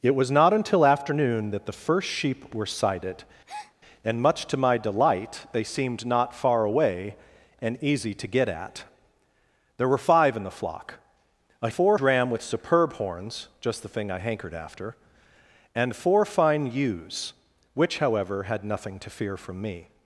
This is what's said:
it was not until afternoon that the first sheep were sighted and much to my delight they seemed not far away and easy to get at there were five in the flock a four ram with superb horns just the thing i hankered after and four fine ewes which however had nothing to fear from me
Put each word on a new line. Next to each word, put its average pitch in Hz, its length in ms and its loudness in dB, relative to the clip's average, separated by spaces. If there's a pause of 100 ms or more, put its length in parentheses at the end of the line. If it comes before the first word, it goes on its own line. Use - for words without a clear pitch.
it 135 140 4
was 131 160 2
not 156 220 6
until 208 320 4
afternoon 139 640 2
that 101 160 -4
the 104 60 -8
first - 360 -2
sheep - 460 -4
were 107 100 -4
sighted 95 580 -2 (800)
and 117 200 -2
much 156 240 2
to 143 100 -4
my 127 220 2
delight 107 760 0
they 110 120 -2
seemed 127 420 -6
not 123 280 0
far 117 300 2
away 104 520 0 (440)
and 117 220 -4
easy 131 320 -2
to - 120 -10
get 120 220 0
at 87 360 -10 (920)
there 127 120 0
were 135 100 4
five 151 400 6
in 101 60 -6
the 92 120 -10
flock - 380 -10 (680)
a 117 100 -2
four 196 280 4
ram 131 300 4
with 117 140 -4
superb 170 500 2
horns 95 560 -8 (120)
just 113 200 -4
the 101 80 -12
thing 104 220 -6
i 92 80 -4
hankered 101 340 -6
after 85 420 -12 (800)
and 123 220 0
four 202 300 4
fine 151 400 2
ewes 113 680 -4 (400)
which 165 240 0
however 101 460 0
had 98 200 -4
nothing 101 360 -6
to - 100 -14
fear 98 300 -6
from 92 240 -10
me 90 260 -8 (160)